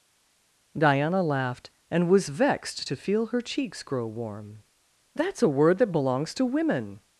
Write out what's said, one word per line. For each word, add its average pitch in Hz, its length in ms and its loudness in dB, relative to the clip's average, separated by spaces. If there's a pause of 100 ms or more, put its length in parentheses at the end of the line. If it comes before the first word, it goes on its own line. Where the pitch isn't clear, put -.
(760)
Diana 151 440 4
laughed, 135 480 -2 (220)
and 139 180 2
was 190 200 4
vexed - 600 -2
to 143 80 -4
feel 214 320 -2
her 240 140 -2
cheeks - 420 -6
grow 123 240 -4
warm. 107 520 -10 (540)
"That's 359 300 -2
a 196 60 4
word 156 300 4
that 240 120 2
belongs 139 440 0
to 262 100 0
women." 214 560 -2 (180)